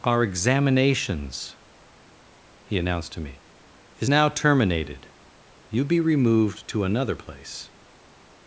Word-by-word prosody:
Our 120 -1 +2
examinations,' 125 - 0 1.1
he 100 - -3
announced 85 -2 -3
to 85 - -9
me,' 70 -4 -13 0.6
is - - -2
now 150 +2 +5
terminated; 95 - 0 0.6
you 120 +5 -1
be 170 +4 +1
removed 115 -10 +2
to 105 -2 -2
another 115 +7 -1
place.' - - -13
115 Hz, 105 wpm, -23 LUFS, 90-135 Hz, 1.1 s, now